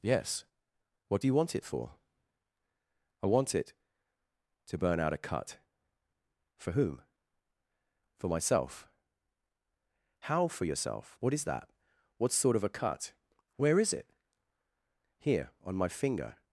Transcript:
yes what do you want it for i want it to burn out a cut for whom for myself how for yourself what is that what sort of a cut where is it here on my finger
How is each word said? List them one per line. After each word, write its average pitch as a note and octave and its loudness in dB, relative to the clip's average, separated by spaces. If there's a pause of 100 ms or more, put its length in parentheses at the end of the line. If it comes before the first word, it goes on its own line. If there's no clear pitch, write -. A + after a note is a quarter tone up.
yes - 0 (640)
what G2 2
do - 0
you C3 4
want D#3+ 2
it - -6
for - -6 (1200)
i - 0
want B2+ 2
it - -2 (920)
to E2+ -8
burn F2 2
out D#2 2
a D2+ -4
cut - -6 (1000)
for - -6
whom F2 0 (1120)
for F#2 -4
myself E2 0 (1400)
how E3+ 2
for - -4
yourself C2 -4
what B2+ 0
is D3 -2
that C2 -4 (480)
what B2 2
sort B2 4
of G#2 2
a G2+ 0
cut - -4 (440)
where D3+ 4
is G#3+ 0
it - -8 (1080)
here F#2 0 (120)
on F#2 -6
my F#2 2
finger F2 -4 (140)